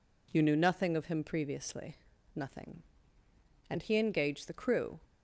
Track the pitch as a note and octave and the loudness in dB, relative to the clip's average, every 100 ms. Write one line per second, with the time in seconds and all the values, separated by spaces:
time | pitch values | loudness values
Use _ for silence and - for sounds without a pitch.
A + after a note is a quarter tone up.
0 | _ _ _ D#3+ D3+ D3+ F3 F3 F#3 D#3+ | _ _ _ 4 6 6 4 4 0 0
1 | - D#3+ D3+ E3+ D3 C#3 - - - - | -2 -4 -2 -2 -2 -4 -8 -10 -12 -16
2 | - _ _ - C3+ - - - - _ | -20 _ _ -8 -8 -8 -14 -16 -20 _
3 | _ _ _ _ _ _ _ E3 - G#3+ | _ _ _ _ _ _ _ -6 0 2
4 | A3 F3 D3 C#3+ - - - G#3 - D#3+ | 2 2 0 -2 -10 -6 0 0 0 -8
5 | - _ | -18 _